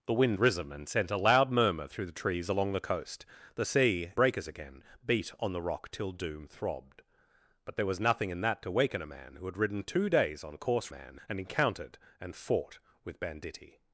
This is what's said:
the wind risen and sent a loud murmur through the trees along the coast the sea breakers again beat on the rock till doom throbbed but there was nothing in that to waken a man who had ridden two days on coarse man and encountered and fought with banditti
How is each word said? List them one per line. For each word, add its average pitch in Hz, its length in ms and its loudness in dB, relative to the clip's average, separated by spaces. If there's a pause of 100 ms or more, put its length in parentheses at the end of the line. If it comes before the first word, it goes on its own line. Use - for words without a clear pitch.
the 117 80 2
wind 117 240 4
risen 87 340 2
and 73 160 -10
sent 101 240 0
a 101 40 0
loud 123 320 6
murmur 90 380 4
through 98 200 -6
the - 160 -12
trees 87 260 0
along 98 240 2
the 95 80 0
coast - 440 -4 (300)
the - 100 -2
sea 92 480 2
breakers 123 340 2
again 69 380 -14 (180)
beat 120 360 0
on 101 140 -2
the 87 100 -4
rock 82 280 -4
till 95 220 -6
doom 78 340 -8
throbbed 71 540 -8 (640)
but - 120 -8
there 104 100 2
was 95 120 0
nothing 113 300 2
in 90 140 -4
that 110 180 -2
to 92 100 -6
waken 107 300 0
a 76 60 -8
man 67 300 -14
who 87 100 -10
had 90 100 -8
ridden 101 260 0
two 196 280 0
days 87 340 2
on 76 140 -10
coarse 120 340 -2
man 67 380 -14
and 98 140 -4
encountered 95 560 -2 (240)
and 90 160 -8
fought - 440 -2 (220)
with 87 160 -10
banditti 78 600 -10 (140)